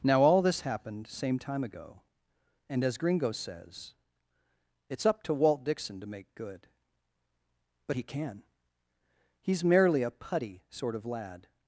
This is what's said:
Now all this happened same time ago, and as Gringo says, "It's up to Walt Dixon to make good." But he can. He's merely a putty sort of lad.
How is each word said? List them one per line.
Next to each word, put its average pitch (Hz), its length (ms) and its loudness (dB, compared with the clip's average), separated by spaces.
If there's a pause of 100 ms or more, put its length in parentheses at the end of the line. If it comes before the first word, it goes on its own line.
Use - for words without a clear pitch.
Now 135 200 6
all 175 180 8
this 180 200 0
happened 107 460 -6
same 131 300 -2
time 139 260 -4
ago, 92 380 -12 (680)
and 127 160 -2
as 127 140 0
Gringo 165 340 2
says, 87 640 -12 (960)
"It's - 160 -8
up 214 180 2
to 160 100 -2
Walt 147 300 4
Dixon 135 380 -6
to 104 60 -10
make 101 260 -12
good." 98 340 -12 (1160)
But 139 120 -4
he 127 80 -4
can. 139 420 -10 (960)
He's 175 240 -2
merely 175 380 6
a 120 80 -2
putty 110 580 -6
sort 117 260 -6
of 107 100 -8
lad. 101 440 -10 (180)